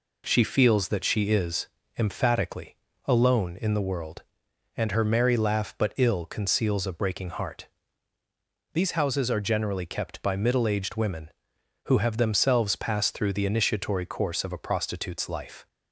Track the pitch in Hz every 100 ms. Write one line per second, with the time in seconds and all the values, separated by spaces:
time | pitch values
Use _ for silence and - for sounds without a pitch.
0 | _ _ - - 110 - 123 104 - 101
1 | - 107 101 107 85 85 - _ _ -
2 | 107 - 120 117 92 90 82 _ _ _
3 | - 120 123 123 90 85 110 107 95 90
4 | 80 82 _ _ _ _ _ - 110 107
5 | 107 113 123 120 107 107 107 - 107 -
6 | 123 92 82 - 101 - 107 101 92 85
7 | 98 - 90 - 90 - - _ _ _
8 | _ _ _ _ _ _ _ 160 190 -
9 | 143 131 120 107 101 107 107 98 90 -
10 | 92 - 101 98 113 123 113 104 98 110
11 | 107 82 76 _ _ _ _ _ - 123
12 | 113 110 113 104 - 123 104 - - 104
13 | - - 101 98 98 110 - 104 - 95
14 | 90 - 95 85 92 87 - 92 - 87
15 | - 87 - 82 67 - - _ _